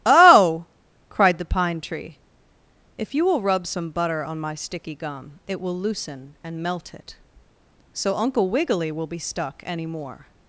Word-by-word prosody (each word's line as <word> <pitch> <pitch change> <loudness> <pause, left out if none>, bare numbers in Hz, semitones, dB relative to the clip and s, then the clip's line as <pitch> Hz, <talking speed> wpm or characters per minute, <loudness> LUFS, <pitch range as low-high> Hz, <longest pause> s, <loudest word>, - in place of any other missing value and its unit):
"Oh!" 185 - +9 0.4
cried 185 -4 +4
the 180 - -7
pine 170 -1 -2
tree. - - -10 0.8
"If 220 +4 -8
you 310 +5 +1
will 355 -8 +2
rub 190 -3 0
some 170 -2 -5
butter 165 -1 -2
on 160 +2 -8
my 155 0 -6
sticky 160 0 -9
gum, 145 0 -11
it 190 -2 -6
will 180 -1 -5
loosen 150 -9 -7
and 165 0 -9
melt 175 0 -6
it, - - -17 0.7
so 195 -1 -2
Uncle 225 -4 0
Wiggily 195 - -1
will 160 +1 -6
be 170 +1 -9
stuck 140 -3 -6
any 165 -2 -6
more." 155 -5 -11
170 Hz, 165 wpm, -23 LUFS, 160-190 Hz, 0.8 s, Oh